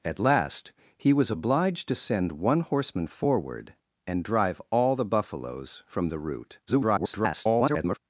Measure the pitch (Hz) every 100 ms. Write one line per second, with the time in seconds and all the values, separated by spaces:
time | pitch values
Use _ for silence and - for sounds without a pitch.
0 | 85 82 123 139 71 - - _ _ _
1 | 139 143 123 82 110 139 190 175 - 127
2 | - 104 90 76 98 156 165 139 135 92
3 | 82 - 143 120 67 58 57 - _ _
4 | - 90 87 110 95 85 - 117 127 131
5 | 107 107 - 73 62 65 67 - _ -
6 | 87 80 76 64 60 - - 139 110 104
7 | 160 - 107 76 110 117 135 151 82 95